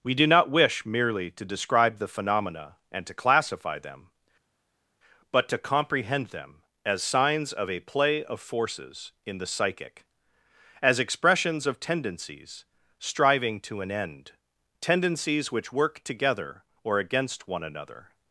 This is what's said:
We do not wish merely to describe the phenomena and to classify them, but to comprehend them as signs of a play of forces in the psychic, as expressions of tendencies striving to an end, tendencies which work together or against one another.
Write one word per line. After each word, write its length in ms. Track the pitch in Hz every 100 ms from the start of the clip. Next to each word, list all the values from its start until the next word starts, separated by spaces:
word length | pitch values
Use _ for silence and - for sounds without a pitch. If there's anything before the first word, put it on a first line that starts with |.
We 100 | 123
do 100 | 131
not 240 | 156 170 147
wish 360 | 156 143 -
merely 440 | 110 117 120 104 87
to 140 | -
describe 540 | 95 98 - 120 117 107
the 80 | 101
phenomena 720 | - 101 104 98 80 73 - _
and 140 | 98
to 80 | 87
classify 640 | - 123 143 147 92 - 76
them, 320 | 76 67 90 _ _ _ _ _ _ _ _ _ _ _ _
but 180 | 127 -
to 80 | 143
comprehend 720 | - 139 147 139 107 139 -
them 340 | 85 69 73 _ _ 104
as 160 | 95
signs 500 | - 131 143 151 143
of 180 | - 95
a 100 | 90
play 440 | - 139 147 151
of 160 | - 117
forces 720 | - 120 113 - 65 - - _ -
in 120 | 95
the 80 | 92
psychic, 600 | - 101 - 65 - _ _ _ _ _ _ _ -
as 160 | 135 123
expressions 680 | 123 - 170 180 175 156 139
of 140 | 123
tendencies 840 | - 170 120 85 - 71 71 - _ _ _ _
striving 640 | - - 139 139 120 104
to 220 | - 104
an 100 | 95
end, 400 | 101 90 69 69 _ _ _ _ _
tendencies 720 | - 180 180 165 - 151 139
which 220 | 113 -
work 300 | 123 151 -
together 600 | - 113 135 110 71 - _ _
or 160 | 110 101
against 480 | 92 131 131 - -
one 160 | 90
another. 480 | 80 76 71 - - _ _